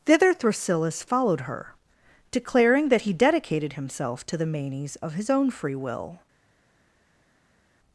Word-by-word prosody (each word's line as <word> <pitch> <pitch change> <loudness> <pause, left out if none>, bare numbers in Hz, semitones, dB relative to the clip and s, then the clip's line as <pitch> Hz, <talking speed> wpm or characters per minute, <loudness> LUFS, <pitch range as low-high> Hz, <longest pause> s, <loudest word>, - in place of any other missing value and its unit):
Thither 360 +4 +7
Thrasyllus 180 - -1
followed 250 0 +1
her, - - -10 0.6
declaring 250 +3 +4
that 235 -4 +4
he 205 -2 -1
dedicated 165 - +2
himself 135 -3 -7
to 170 - -4
the 165 - -2
Manes 140 -2 -6
of 160 -1 -9
his 205 +8 -5
own 270 -1 +3
free 150 - -6
will. 130 -3 -9
190 Hz, 130 wpm, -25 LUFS, -, 0.6 s, Thither